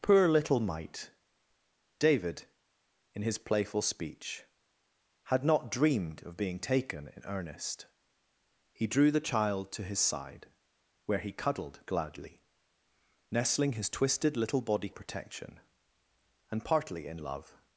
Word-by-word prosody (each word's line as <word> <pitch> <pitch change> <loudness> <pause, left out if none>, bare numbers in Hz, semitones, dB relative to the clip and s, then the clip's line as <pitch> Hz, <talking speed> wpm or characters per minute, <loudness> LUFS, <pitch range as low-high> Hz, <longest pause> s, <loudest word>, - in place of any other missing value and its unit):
Poor 195 -3 +8
little 150 -4 +5
mite! 80 -8 -5 0.9
David 135 - +3 0.7
in 105 - -7
his 110 0 0
playful 105 0 0
speech - - -3 0.8
had 130 +1 +1
not 155 0 +3
dreamed 120 - +1
of 85 - -13
being 95 -1 -3
taken 100 - -1
in - - -19
earnest. 90 -6 -6 0.9
He 110 - -2
drew 145 +7 +6
the 155 - +3
child 105 -10 0
to 105 - -5
his 100 +1 -2
side, - - +1 0.6
where - - +1
he - - -6
cuddled - - -4
gladly, - - -5 0.9
nestling 135 +4 +3
his 105 -4 -1
twisted 135 +2 +2
little 115 +3 +1
body 105 -3 -1
protection, - - -11 0.9
and 110 0 -4
partly 155 - 0
in 80 - -9
love. 70 -3 -9
110 Hz, 125 wpm, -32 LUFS, 95-140 Hz, 0.9 s, Poor